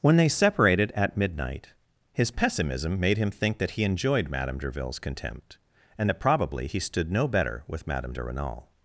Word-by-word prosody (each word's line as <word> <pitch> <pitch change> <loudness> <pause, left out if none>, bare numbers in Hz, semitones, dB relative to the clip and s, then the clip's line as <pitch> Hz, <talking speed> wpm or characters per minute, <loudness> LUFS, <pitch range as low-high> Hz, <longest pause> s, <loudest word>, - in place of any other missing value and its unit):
When 150 +3 +7
they 165 -2 +7
separated 115 - +5
at 100 -2 0
midnight, 75 -10 -3 0.4
his - - +1
pessimism 80 +7 -1
made 100 +4 +3
him 105 -2 +1
think 105 +2 -2
that 95 -1 -1
he 110 - -1
enjoyed 105 - +1
Madame 65 -1 -4
Derville's 65 -2 -6
contempt, 70 - -9 0.4
and - - +1
that - - 0
probably 65 +2 +1
he - - -4
stood 85 -1 -2
no 130 +10 +2
better 100 - -1
with 80 0 -9
Madame 65 -5 -5
de 60 0 -7
Renal. 65 +2 -7
90 Hz, 185 wpm, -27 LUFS, 65-105 Hz, 0.4 s, When